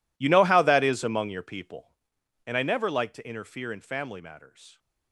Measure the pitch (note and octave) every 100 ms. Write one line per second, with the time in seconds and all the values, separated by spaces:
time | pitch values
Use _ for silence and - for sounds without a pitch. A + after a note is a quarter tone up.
0 | _ _ C3+ F3+ F#3 F#3 D3 C#3+ C3+ B2
1 | A#2+ A2 G#2 F#2 - G2 F2 - _ _
2 | _ _ _ _ - B2 C#3 A#3+ G#3+ C3+
3 | A#2 - - A2+ G#2 B2+ B2 G2+ _ C3+
4 | C#3 F#2+ E2 D#2 C#2 _ - _ _ _
5 | _